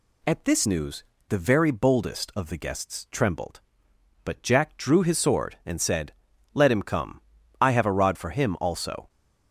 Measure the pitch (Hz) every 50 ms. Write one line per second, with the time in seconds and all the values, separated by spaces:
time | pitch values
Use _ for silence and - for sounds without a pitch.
0 | _ _ _ _ _ - 165 - _ 277 302 302 - 107 92 82 73 71 - -
1 | _ _ _ _ _ _ - - 85 104 131 156 165 156 127 104 - 131 131 120
2 | 87 80 - - - - - 104 90 76 90 78 - 67 64 - - _ - -
3 | - _ - - 127 101 80 - - - - - _ _ _ _ _ _ _ _
4 | _ _ _ _ _ - - _ - - 120 135 156 - - - - 123 151 196
5 | 185 170 165 - - 156 110 76 55 50 - _ _ - 85 80 - - 92 80
6 | 76 - _ _ _ _ _ _ _ _ _ 139 147 135 120 101 90 - - 85
7 | 65 50 - - _ _ _ _ _ _ _ _ 123 135 123 120 107 107 95 98
8 | 95 95 90 - - 82 - 135 143 107 87 - - 87 82 - - - - -
9 | - _ _ _ _ _ _ _ _ _